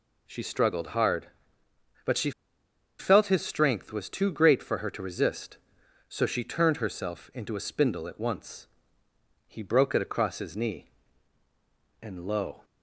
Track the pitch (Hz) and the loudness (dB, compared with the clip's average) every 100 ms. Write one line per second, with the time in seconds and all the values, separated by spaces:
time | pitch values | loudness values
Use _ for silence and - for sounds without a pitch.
0 | _ _ _ - 107 - 113 87 - 113 | _ _ _ -8 -6 0 2 2 -4 2
1 | 107 87 - _ _ _ _ _ _ _ | 2 2 -6 _ _ _ _ _ _ _
2 | - 127 147 - _ _ _ _ _ - | -2 -2 -2 -6 _ _ _ _ _ -12
3 | - 202 208 190 - - 151 107 - 107 | 4 4 6 0 0 0 0 0 -4 -8
4 | - - 196 147 160 139 - 110 107 - | -8 -2 -2 6 6 6 2 -4 -4 -6
5 | 95 92 127 - - - _ _ _ _ | -8 0 0 0 -16 -20 _ _ _ _
6 | _ - 127 - 113 - 165 147 110 - | _ -2 -2 -2 -6 2 2 2 -4 -4
7 | 92 87 - 127 107 104 - - 135 90 | -6 -6 -10 -10 -6 -6 -6 2 2 2
8 | 82 - 117 90 - - - _ _ _ | -6 -4 -4 -4 -8 -18 -20 _ _ _
9 | _ _ _ _ _ - 95 120 135 113 | _ _ _ _ _ -12 2 2 4 2
10 | 98 - 104 - 92 92 117 85 - _ | 0 0 0 -2 -8 -4 -4 -4 -12 _
11 | _ _ _ _ _ _ _ _ _ _ | _ _ _ _ _ _ _ _ _ _
12 | 110 90 90 104 87 - _ _ | -12 -8 -2 -2 -2 -8 _ _